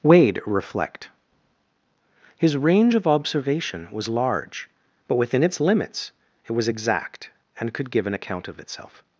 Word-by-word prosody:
Wade 170 +3 +8
reflect. 100 -2 -4 1.3
His 165 -3 +2
range 200 - +5
of 220 -6 +1
observation 145 - 0
was 110 +1 -6
large, 120 +1 -3 0.4
but - - +1
within 120 +4 +2
its 175 -2 +1
limits 200 +8 0 0.4
it 115 - -4
was 115 0 0
exact 115 0 -3 0.3
and 115 0 -5
could 135 -3 -6
give - - 0
an 100 - -3
account 95 -2 -7
of - - -15
itself. - - -14
130 Hz, 145 wpm, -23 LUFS, 115-160 Hz, 1.3 s, Wade